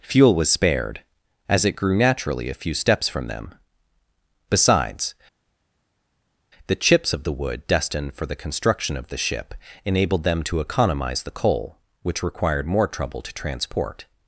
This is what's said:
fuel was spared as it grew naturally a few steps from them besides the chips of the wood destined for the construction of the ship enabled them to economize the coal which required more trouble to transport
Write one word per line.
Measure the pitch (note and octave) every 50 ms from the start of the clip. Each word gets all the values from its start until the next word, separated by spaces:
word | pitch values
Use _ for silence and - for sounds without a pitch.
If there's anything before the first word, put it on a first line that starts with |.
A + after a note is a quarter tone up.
fuel | - - - B2+ C3+ B2 F#2
was | D#2+ D#2 D2+
spared | - - - F2 C#2+ B1+ A1+ G#1+ - - _ _ _ _ _ _ _ _ _
as | - G2+ F#2 E2
it | G2+ D2+
grew | - G2 F#2+ F#2+
naturally | G2+ A#2+ B2+ B2+ - - D2+ C2+ B1+ A#1+ C2
a | -
few | - - E2 D2
steps | - - - G#2+ - -
from | - - C#2 B1
them | A1+ G#1+ A1 G#1+ - - _ _ _ _ _ _ _ _ _ _ _ _ _ _ _ _ _ _ _
besides | G#2 G2 - - A2+ E2 B1 G#1+ - - - - - _ _ _ _ _ _ _ _ _ _ _ _ _ _ _ _ _ _ _ _ _ _ _ _ _ _ _ _ _ -
the | - G2
chips | - - - E3+ E3 - -
of | - D2 C2+
the | D#2+
wood | D2 C2+ C#2+ C2 A#1+ A#1 - -
destined | F2 E2 - - - D2 C#2+ C#2 -
for | - D#2+
the | D2 -
construction | - - D#2 - - - A2+ G#2+ - - - D2
of | C2 A#1 _
the | - B1+
ship | - - - A1+ - _ - - - - - - _
enabled | G2 F#2+ F#2 G2 E2+ F#2+ E2+ D#2
them | F2+ E2 E2+ D#2
to | - F2+ D#2+
economize | D2 - - - A#2+ G2 D2+ C#2 C2 B1+ B1+ - -
the | C#2+
coal | - - - G#2+ D#2 A#1 A1 - - _ _ _ _ _
which | _ F2+ E2+ -
required | - E2+ - - F2+ E2 D2+ C#2+ C#2
more | D#2 F#2 G#2+ G#2+ -
trouble | - - C#2 C2 - A#1
to | - - -
transport | - - D2+ C2 B1 - - - - D2 - - - - _ _ _ _